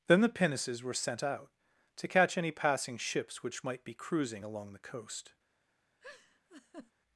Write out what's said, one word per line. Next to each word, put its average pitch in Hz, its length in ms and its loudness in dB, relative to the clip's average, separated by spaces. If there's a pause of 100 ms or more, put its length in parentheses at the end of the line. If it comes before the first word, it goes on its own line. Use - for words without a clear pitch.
Then 180 140 10
the 233 80 6
pinnaces 131 540 0
were 127 100 -4
sent 120 280 -4
out, 139 300 -4 (460)
to - 100 -8
catch 180 300 4
any 170 140 -2
passing 135 460 0
ships - 460 -4
which - 200 -6
might 127 200 -6
be 117 100 -12
cruising 113 520 -2
along 104 300 -10
the 98 60 -18
coast. - 540 -12 (1800)